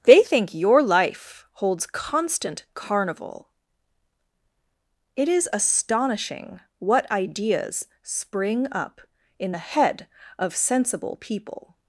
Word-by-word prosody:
They 480 -3 +11
think 275 - 0
your 195 - +6
life - - 0
holds 190 -4 -2
constant 320 +2 -3
carnival. 205 - -4 1.7
It 275 +3 0
is 350 0 +2
astonishing 225 +2 0 0.2
what - - +1
ideas 205 +2 -2 0.2
spring 215 +6 -3
up - - -6 0.4
in 190 -2 -5
the 170 - -6
head 285 - 0 0.3
of - - -4
sensible 250 -1 0
people. 195 -6 -10
225 Hz, 100 wpm, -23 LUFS, 195-280 Hz, 1.7 s, They